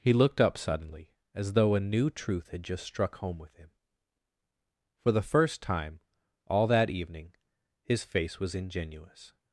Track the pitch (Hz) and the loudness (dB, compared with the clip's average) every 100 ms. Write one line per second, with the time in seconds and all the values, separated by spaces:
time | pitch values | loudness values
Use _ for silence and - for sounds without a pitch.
0 | 127 120 135 - 113 - - 78 78 78 | 4 6 4 6 2 2 -4 -4 -6 -16
1 | 82 _ _ - 98 104 107 101 98 107 | -18 _ _ -6 0 4 4 4 2 0
2 | 147 - - 90 - 87 85 90 - - | 0 -2 -4 -4 -4 -12 -8 -8 -8 -4
3 | 98 - 95 85 - - 80 _ _ _ | -4 -2 -8 -8 -14 -20 -20 _ _ _
4 | _ _ _ _ _ _ _ _ _ _ | _ _ _ _ _ _ _ _ _ _
5 | 123 107 - 151 160 - - 87 78 82 | 0 0 2 2 2 -2 -4 -4 -4 -12
6 | _ _ _ _ _ 98 113 117 113 90 | _ _ _ _ _ 0 4 2 2 -2
7 | 82 80 82 _ _ _ _ _ - - | -8 -10 -16 _ _ _ _ _ -2 -2
8 | - 95 82 - 95 95 92 87 80 76 | 0 -2 -2 -4 -6 -4 -6 -6 -8 -12
9 | 76 - - _ _ | -18 -20 -20 _ _